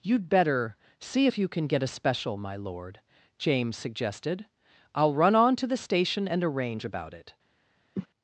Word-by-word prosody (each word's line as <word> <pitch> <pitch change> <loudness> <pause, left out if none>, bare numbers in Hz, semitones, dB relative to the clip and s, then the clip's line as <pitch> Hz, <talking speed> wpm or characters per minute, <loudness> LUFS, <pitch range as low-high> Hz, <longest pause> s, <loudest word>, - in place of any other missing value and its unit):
"You'd 205 -3 0
better 140 - +3 0.2
see 265 +1 +2
if 250 -4 +3
you 195 -3 0
can 165 -4 -3
get 145 -2 +1
a - - +1
special, 125 -5 -2
my 100 -1 -9
lord," 95 +1 -11 0.4
James 125 -7 0
suggested; 135 - -5 0.5
"I'll 150 +1 +4
run 175 +8 +5
on 240 +3 +7
to 260 - -2
the 260 - 0
station 200 -3 0
and 175 +2 0
arrange 130 -9 -3
about 80 -2 -8
it." 85 -1 -19
150 Hz, 170 wpm, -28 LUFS, -, 0.5 s, on